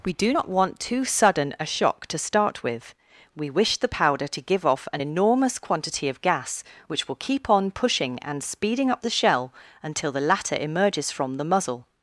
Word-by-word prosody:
We 185 - -2
do 205 - +1
not - - +1
want 190 0 +1
too 250 +2 -2
sudden 185 - +3
a 155 - -3
shock 155 - 0
to 160 - -4
start 210 +6 +1
with, 115 0 -6 0.4
we 150 -2 -6
wish 205 +8 +3
the 250 - -1
powder 145 -6 +1
to 155 - -6
give 190 +7 -1
off 130 0 +2
an 140 - -3
enormous 215 - +2
quantity 160 -5 -2
of 130 - -9
gas 180 0 -1 0.2
which - - -2
will - - -6
keep 270 0 -3
on 195 -2 +5
pushing 190 - 0
and 145 -1 -7
speeding 240 +6 -1
up 240 - -1
the 235 - -3
shell 130 - +2 0.3
until 155 -1 -3
the 140 - -3
latter 190 +8 +1
emerges 155 +1 0
from 135 -2 -4
the 145 - -4
muzzle. 150 -9 -1
175 Hz, 200 wpm, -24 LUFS, 145-210 Hz, 0.4 s, on